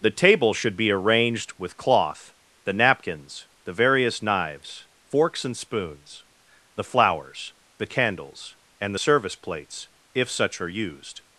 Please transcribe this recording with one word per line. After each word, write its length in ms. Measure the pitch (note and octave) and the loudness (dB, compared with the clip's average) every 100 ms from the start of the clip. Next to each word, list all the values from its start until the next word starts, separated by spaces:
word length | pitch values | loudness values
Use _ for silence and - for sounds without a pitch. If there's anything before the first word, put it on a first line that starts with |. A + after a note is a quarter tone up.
The 80 | A2 | 0
table 460 | - F3+ G#3 A#2 | 4 6 6 4
should 200 | G2+ A#2 | 0 -4
be 140 | F#2 A2 | 0 0
arranged 600 | G2 G2 A2+ A#2 A2+ - - | 2 4 2 2 -2 -10 -10
with 180 | F2+ - | -12 -6
cloth, 560 | - A#2 D#2 - - _ _ _ | 2 2 2 -6 -20 _ _ _
the 80 | - | -6
napkins, 760 | G2 B2+ B2+ - D#2 C#2+ - - _ | 2 4 4 -2 -10 -12 -20 -20 _
the 80 | - | -12
various 500 | F2+ B2+ C3+ B2 - | 0 2 4 0 -2
knives, 640 | G#2+ G2 D#2+ D2 - - - _ _ | -2 -2 -2 -8 -16 -20 -20 _ _
forks 380 | C#3 D#3+ - | 0 2 0
and 100 | C3 | -8
spoons, 720 | A#2+ - A2+ F2 D2 D2 - _ _ _ _ _ | -8 -6 -6 -6 -12 -20 -20 _ _ _ _ _
the 80 | - | -10
flowers, 720 | G2+ B2 G#2 D#2+ C2 - - _ _ _ | 0 4 4 2 -8 -14 -14 _ _ _
the 80 | |
candles, 720 | G#2+ - A#2+ F2 C#2+ - - - _ _ | -6 -2 -2 -2 -12 -16 -20 -20 _ _
and 160 | G2+ | -6
the 40 | G2 | -2
service 380 | - D3 G2 | 2 2 2
plates, 560 | - - E2 C#2 - - _ _ | -10 -8 -10 -10 -16 -18 _ _
if 160 | B2+ B2 | -4 -2
such 320 | - G2+ - | 0 -2 -2
are 80 | F2 | -6
used. 540 | G2 G2+ D2 - - _ | -4 -6 -8 -18 -20 _